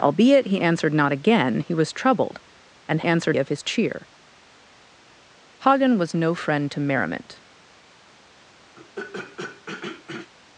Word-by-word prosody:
Albeit 240 - +5
he 195 -2 -1
answered 165 -2 +1
not 145 -2 +2
again, 210 +11 +2
he 175 - -5
was 160 -1 0
troubled, 260 0 -1 0.5
and 155 0 -1
answered 165 -2 +1
of 135 - -1
his 145 -1 -5
cheer. 235 - -3 1.5
Hagen 270 -2 +4
was 170 -4 -3
no 165 -1 0
friend 145 -4 -3
to - - -8
merriment. 140 -2 -4
165 Hz, 110 wpm, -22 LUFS, 150-220 Hz, 1.5 s, Albeit